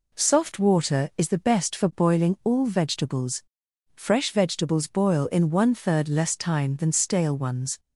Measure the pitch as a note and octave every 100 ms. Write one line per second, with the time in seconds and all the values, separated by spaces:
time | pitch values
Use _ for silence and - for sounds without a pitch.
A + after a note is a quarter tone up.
0 | _ - - D4 E4 - G3+ F3+ - C#3
1 | C#3+ - D#3 F3+ B3 A3+ - - F#3 -
2 | E3+ E3+ E3+ F#3+ - B3 C4 F#3 D#3 -
3 | C#3+ C3 B2+ - _ _ _ _ _ -
4 | - A3+ - G#3+ F3+ - D#3 D#3+ D3+ F#3+
5 | G3 D#3+ C#3+ F3 E3 F3 A#3 A#3 - D#3
6 | D3+ D3 E3 - F3 D#3 C#3 C#3 D#3+ -
7 | - F#3+ D#3 C#3 C3 B2+ B2+ - _